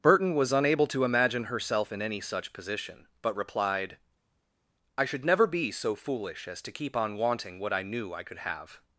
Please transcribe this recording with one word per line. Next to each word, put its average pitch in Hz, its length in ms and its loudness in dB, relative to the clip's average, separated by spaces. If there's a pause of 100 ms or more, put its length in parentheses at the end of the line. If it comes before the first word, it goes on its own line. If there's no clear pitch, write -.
Burton 185 320 6
was 139 180 2
unable 143 360 4
to 135 160 0
imagine 120 420 2
herself 110 480 -2
in 101 100 -4
any 107 200 -4
such - 320 -6
position, 92 540 -8 (140)
but 101 140 0
replied: 98 640 -2 (1000)
"I 135 80 2
should 131 180 -6
never 185 220 6
be 160 260 -2
so 110 220 -2
foolish 101 520 -4
as 90 160 -10
to 107 100 -12
keep 147 240 -6
on 107 200 0
wanting 104 420 0
what 101 140 -2
I 95 100 0
knew 101 300 -6
I 85 120 -10
could - 160 -14
have." 80 400 -8 (180)